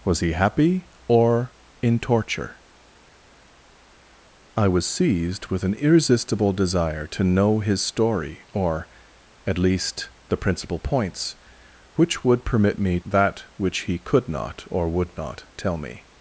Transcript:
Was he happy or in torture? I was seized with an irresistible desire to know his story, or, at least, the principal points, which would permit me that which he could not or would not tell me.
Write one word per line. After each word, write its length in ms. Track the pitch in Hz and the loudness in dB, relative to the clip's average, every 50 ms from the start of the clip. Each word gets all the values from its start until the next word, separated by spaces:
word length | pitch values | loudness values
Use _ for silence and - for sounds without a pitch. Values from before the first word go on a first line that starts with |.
| - | 0
Was 160 | 98 85 - | 0 0 0
he 120 | 90 85 | 0 -2
happy 560 | - 82 95 107 - - 147 170 185 185 - - - - - | 0 0 0 0 2 2 2 2 2 -2 -6 -10 -20 -16 -2
or 460 | - 120 117 117 117 117 117 120 - _ - - - - - | 2 4 4 4 4 2 0 -2 -4 _ -20 -20 -20 -10 -2
in 180 | - 117 117 117 | 0 2 2 0
torture? 600 | - - 120 113 107 - - - 64 - - - - _ _ _ _ _ _ - _ - _ - _ - - - _ _ - - _ _ _ _ _ _ - - - _ - - _ _ _ _ - - _ | 2 0 0 0 0 -2 -6 -8 -8 -10 -12 -20 -20 _ _ _ _ _ _ -20 _ -20 _ -20 _ -20 -20 -20 _ _ -20 -20 _ _ _ _ _ _ -20 -20 -20 _ -20 -20 _ _ _ _ -20 -8 _
I 100 | 113 104 | 2 2
was 180 | 98 90 90 85 | 4 4 2 0
seized 640 | - - - 185 170 104 85 85 87 92 - - | 0 -2 0 2 2 2 2 0 -2 -4 -6 -6
with 160 | - 95 90 - | -6 -4 -2 0
an 120 | 92 104 | -2 -2
irresistible 800 | - 143 147 165 165 147 - 127 117 - - 113 101 107 101 95 | 0 2 4 4 4 6 4 2 2 2 -4 -2 2 2 0 2
desire 540 | 98 98 87 92 87 85 80 78 78 78 | 2 0 0 2 0 0 0 -2 -6 -8
to 160 | - - - 98 | -10 -2 0 2
know 360 | 90 92 95 101 104 110 110 | 2 4 4 4 4 2 2
his 220 | 101 107 98 95 | 0 0 -2 -2
story, 600 | - - - - 110 113 110 92 76 71 78 - - - - | -2 -6 0 0 0 2 2 -2 -4 -6 -10 -14 -18 -8 -4
or, 340 | 104 92 85 80 80 82 - - - - - - - _ _ _ - _ | -2 0 0 -2 -2 -6 -10 -18 -20 -20 -20 -20 -20 _ _ _ -10 _
at 120 | - 87 | -4 -2
least, 520 | 87 90 92 95 92 - - - - - - - _ _ - | 2 2 2 2 0 -2 -6 -8 -10 -14 -14 -16 _ _ -4
the 80 | 95 | -4
principal 420 | - - 101 90 - - - 90 82 | -2 0 -2 -2 -2 -4 -8 -8 -6
points, 560 | - - 147 131 110 87 - - - - - - - - - - - - - - - - _ | -4 -2 -2 -2 -2 -2 -6 -8 -12 -12 -12 -16 -20 -20 -20 -20 -20 -20 -20 -20 -20 -10 _
which 320 | - 165 170 - - - | 0 0 0 0 -2 2
would 200 | 127 123 123 - | 2 2 2 2
permit 340 | - - 113 101 101 - - | -2 2 4 4 2 2 0
me 200 | 101 92 87 87 - | 0 0 0 -2 -2
that 400 | 101 101 98 98 95 - - - - - | 0 0 2 2 2 -2 -6 -20 -20 -8
which 240 | - 101 92 - - | -4 -4 -2 -2 -4
he 180 | - - 90 87 | -4 -4 -6 -6
could 280 | - - - 135 - | -2 0 0 0 0
not 380 | - 80 64 55 62 - - - - | 0 -8 -6 -8 -10 -12 -16 -12 -6
or 200 | - 92 85 82 | -4 -2 -2 0
would 260 | 82 90 90 87 - | 0 -2 -2 -2 -6
not 280 | - 78 65 - - - - - | -12 -12 -10 -12 -16 -18 -20 -18
tell 220 | - - 98 85 | -6 -4 -4 -4
me. 300 | 80 73 58 62 - - - _ _ | -4 -8 -10 -12 -16 -20 -20 _ _